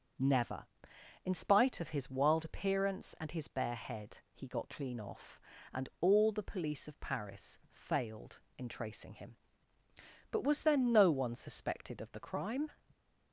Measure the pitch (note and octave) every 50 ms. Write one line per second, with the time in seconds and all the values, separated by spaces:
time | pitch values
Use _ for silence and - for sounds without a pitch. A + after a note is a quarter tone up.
0 | _ _ _ - C3+ C#3 C#3 B2+ A#2+ - G2+ D#2 - _ _ _ - - - -
1 | - - - - _ F#3 F#3 - - - G3+ G3+ B3 C4 - - E3+ - - C#3+
2 | - - C3+ C3 C#3 D3+ D#3+ D#3+ D#3+ - - - - G3 G3 G3 G3 G3 G3 F3
3 | - - - - E3 D3 - E3 D3 - _ C3 B2+ A#2+ A#2+ A#2 - - A#2+ G#2+
4 | G#2+ - - - _ _ _ - C3 B2+ - A#2+ - _ - - C#3+ B2+ B2 A#2
5 | G#2 G#2 A2 - - - - - _ - - - - - - C3 C3 - _ _
6 | - F#3 G3+ G#3 G#3+ A3 G#3 G#3+ G3+ - - F#3+ D#3+ D3+ D3+ - - - C#3+ _
7 | - - C#3 A#2+ G#2 G2+ G2+ - - - - - - _ - - - - E3+ C#3+
8 | B2 A2 A2 A2 A#2+ A#2+ - - _ _ _ - B2+ A#2 - - A#2+ A2 G#2+ -
9 | - - G#2 - G2+ G#2+ A#2 _ _ _ _ _ _ _ _ _ _ _ _ -
10 | - - - - _ _ - - - C#4 D4 - - D#4 D4 C#4 B3+ A#3+ A#3 A3
11 | G3 F3+ D3 C3 C3 A#2 A#2+ - - B2+ - - - - - - - - B2 -
12 | A2+ - - G#2+ - - - C#3+ D#3+ G3+ A#3+ C4+ D4+ D4+ - _ _ _ _ _
13 | _ _ _ _ _ _